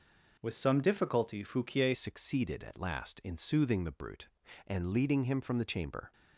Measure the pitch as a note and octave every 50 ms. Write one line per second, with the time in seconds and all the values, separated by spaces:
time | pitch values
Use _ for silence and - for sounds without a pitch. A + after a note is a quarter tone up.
0 | _ _ _ _ _ _ _ _ - A2+ - - - C3+ C3+ C#3+ C3+ F#3 G#3 -
1 | F#3 - - A#2+ A2 - - G#2 G2+ - - B2+ A#2+ - - C3+ C3 C3 B2+ -
2 | - G2+ - - - - - C3+ A#2 - C#2+ - - - - - F2 F2+ D#2 B1+
3 | - - - - - G2+ E2+ E2 - - D3+ D3+ D3 A#2+ A2+ F#2+ F2 D#2+ C#2 _
4 | B1+ G#1+ G1+ _ - - _ _ _ - - - - - G2 F#2 F2 F2+ G2 A#2+
5 | C3+ C#3 C#3+ C#3 B2+ B2 C3+ C3+ - - B2+ A#2+ A2+ - - F#2+ D#2+ C#2+ - -
6 | - - _ _ _ _ _